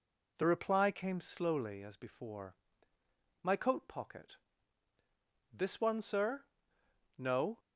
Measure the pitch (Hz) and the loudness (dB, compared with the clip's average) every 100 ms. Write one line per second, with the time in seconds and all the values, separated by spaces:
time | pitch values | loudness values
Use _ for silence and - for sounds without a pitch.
0 | _ _ _ - 160 170 - 196 202 196 | _ _ _ 2 4 4 4 4 4 2
1 | 190 185 - - 170 151 110 101 101 - | -4 -4 -6 -2 0 0 -2 -6 -10 -12
2 | 117 - 120 104 95 - _ _ _ _ | -16 -12 -10 -8 -10 -12 _ _ _ _
3 | _ _ _ _ 180 196 240 - - - | _ _ _ _ 0 2 2 0 -4 -10
4 | 110 - - - _ _ _ _ _ _ | -10 -14 -18 -20 _ _ _ _ _ _
5 | _ _ _ _ _ 110 190 - 220 220 | _ _ _ _ _ -4 -4 0 0 0
6 | - 202 214 277 _ _ _ _ _ _ | -2 0 0 -2 _ _ _ _ _ _
7 | _ - 131 127 170 233 _ | _ -4 0 2 2 -4 _